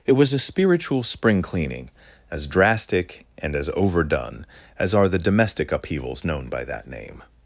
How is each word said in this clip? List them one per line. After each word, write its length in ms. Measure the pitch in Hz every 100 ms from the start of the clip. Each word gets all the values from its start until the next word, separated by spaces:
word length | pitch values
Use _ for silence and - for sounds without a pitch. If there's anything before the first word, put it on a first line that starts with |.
It 80 | -
was 200 | 131 143
a 60 | 139
spiritual 640 | - - 190 175 - 131
Spring 380 | 117 - 117 101
cleaning, 480 | 82 90 71 62 64 _ - - _
as 160 | 78 73
drastic 760 | 87 98 113 - 92 87 - _ -
and 180 | 78
as 140 | 73 73
overdone 720 | - 98 85 76 73 58 55 - - - -
as 140 | 95
are 140 | 104 98
the 120 | 92
domestic 520 | 98 101 110 - 73
upheavals 520 | 73 - 76 64 64
known 240 | 87 73 65
by 160 | 64
that 240 | 62 57 -
name. 340 | 60 53 - - _